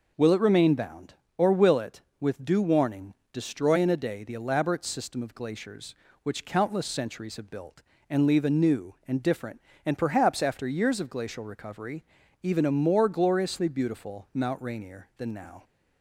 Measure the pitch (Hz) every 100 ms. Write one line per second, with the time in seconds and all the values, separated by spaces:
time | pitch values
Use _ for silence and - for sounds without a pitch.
0 | _ - 156 185 214 185 165 131 95 80
1 | - _ _ - 180 185 196 135 107 -
2 | _ _ 143 135 131 196 185 156 127 98
3 | 98 - _ 123 - - 147 165 180 170
4 | 123 101 107 117 120 139 156 175 - -
5 | - 127 117 - 117 110 - 104 - -
6 | _ _ 147 139 - 175 208 202 - -
7 | 117 - 110 - 104 104 85 _ _ _
8 | _ 143 143 151 143 151 165 131 90 _
9 | - 131 170 160 117 - _ _ - 143
10 | 160 202 220 - 143 - 127 147 240 226
11 | 143 131 117 - 107 101 107 104 110 156
12 | _ _ _ _ 180 165 151 143 156 196
13 | 220 175 180 185 190 - 175 135 123 110
14 | 107 101 - 131 127 131 127 117 95 95
15 | - _ 120 104 85 90 _ _ _ _